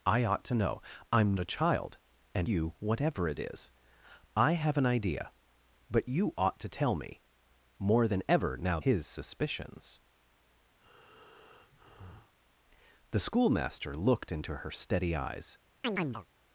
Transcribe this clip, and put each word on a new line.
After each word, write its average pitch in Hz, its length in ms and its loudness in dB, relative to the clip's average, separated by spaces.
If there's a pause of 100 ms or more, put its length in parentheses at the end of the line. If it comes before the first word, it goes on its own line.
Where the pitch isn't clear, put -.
"I 113 180 4
ought 101 220 0
to 127 100 -2
know. 92 260 0 (300)
I'm 104 280 4
a 90 60 -2
child, 147 540 -2 (340)
and 87 160 0
You 80 320 0
whatever 113 480 0
it 76 120 -2
is. - 320 -8 (640)
I 127 180 4
have 156 240 0
an 139 80 2
idea; 104 460 0 (580)
but 117 180 0
you 160 300 -2
ought 185 220 0
to - 100 -8
tell 131 240 0
me, 73 300 -6 (560)
more 110 280 6
than 95 220 2
ever 90 280 2
now 82 220 0
his 90 280 2
suspicions." - 920 -8 (3000)
The 107 100 0
Schoolmaster 98 760 2
looked 110 340 0
into 76 280 -6
her 80 120 -8
steady 87 460 0
eyes. - 400 -6 (960)